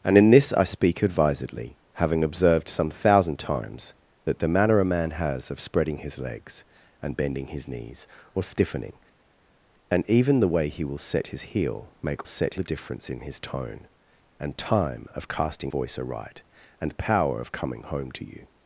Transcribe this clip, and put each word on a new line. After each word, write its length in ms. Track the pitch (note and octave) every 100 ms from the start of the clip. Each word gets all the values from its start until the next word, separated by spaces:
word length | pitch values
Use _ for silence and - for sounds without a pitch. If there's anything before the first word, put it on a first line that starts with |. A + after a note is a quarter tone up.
And 140 | G2 G2+
in 140 | G#2+
this 200 | B2+ C#3
I 120 | -
speak 400 | F#2 - F2+ -
advisedly; 720 | G2+ E2+ D2+ C#2+ B1 A1+ A#1 - _
having 300 | - E2 D#2+
observed 440 | D#2 D#2 F2+ E2 -
some 220 | - D#2+
thousand 480 | - G#2+ G2+ E2+ C#2+
times 560 | - C#2 G1+ G#1+ - - _ _
that 140 | - -
the 80 | D#2+
manner 320 | F2+ G#2+ G#2+
a 60 |
man 260 | F#2 F2 E2
has 400 | D#2 D#2+ C2 -
of 80 | C#2
spreading 380 | - F2 D#2 C#2
his 200 | C#2+ -
legs, 480 | B1+ G#1+ - - - _ _ _
and 140 | D2 C2
bending 300 | C#2 C2+ C2+
his 200 | C#2+ C2
knees, 400 | B1 A1+ C2 - - -
or 80 | F#2+
stiffening, 520 | F#2 - F#2+ C2+ G1+ - _ _ _ _ _ _ _ _ _
and 120 | F2+ -
even 300 | A#2 B2+ C3+
the 140 | G2
way 140 | E2 D2+
he 160 | -
will 140 | D2 C#2+
set 300 | - E2 -
his 260 | C#2 -
heel, 400 | G#2+ D2 G#1 - _
make 240 | D2+ C#2+
set 300 | - - -
the 160 | - -
difference 400 | D2 - C2+ -
in 100 | B1+
his 200 | C#2 -
tone, 480 | - C2+ A#1+ G#1 - _ _ _ _ _
and 180 | D2 -
time 500 | - A2 D#2 A1+ A1 C#2
of 100 | -
casting 460 | - D#2 - C#2
voice 320 | C#2 B1 -
aright, 440 | B1+ A1+ - - _ _ - _
and 160 | D#2 -
power 420 | - G#2 D2+ A#1
of 140 | B1
coming 300 | - C2 A#1+
home 280 | - D2 C2+
to 120 | -
you. 220 | G1+ G1+ - _